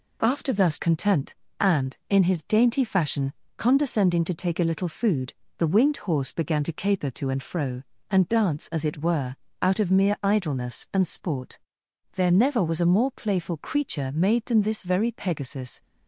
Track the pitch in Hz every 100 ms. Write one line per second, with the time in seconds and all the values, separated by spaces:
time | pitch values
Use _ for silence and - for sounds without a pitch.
0 | _ _ 226 285 - 202 180 - - 165
1 | 208 170 - - - _ 196 156 131 -
2 | _ 196 180 175 - 214 240 277 247 185
3 | 151 - 139 - - - 226 269 285 220
4 | 185 170 165 170 180 165 165 160 180 -
5 | 226 139 123 _ - _ 160 196 285 285
6 | - 151 135 - 156 151 147 - 202 196
7 | 139 - 135 135 - 170 135 123 - -
8 | _ 190 185 226 202 147 - 160 151 143
9 | 160 165 127 135 - _ 185 190 185 190
10 | 196 208 196 214 160 131 123 - - 190
11 | 185 - 190 131 127 - _ _ _ _
12 | _ - 180 180 262 262 160 160 175 185
13 | 262 - 214 190 - 165 - 294 285 -
14 | 135 147 190 233 - 226 208 220 180 180
15 | 233 - 185 156 135 135 127 - _ _